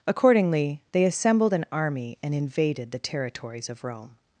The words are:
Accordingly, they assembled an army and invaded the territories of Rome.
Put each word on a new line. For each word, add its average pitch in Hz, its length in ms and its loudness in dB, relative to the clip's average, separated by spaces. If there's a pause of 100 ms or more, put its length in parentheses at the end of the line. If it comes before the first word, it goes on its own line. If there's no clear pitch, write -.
Accordingly, 170 720 4 (120)
they 185 100 4
assembled 220 500 2
an 165 180 0
army 143 520 -4
and 147 100 -2
invaded 143 580 -2
the 127 80 -8
territories 120 680 -8
of 117 140 -12
Rome. 117 280 -10 (300)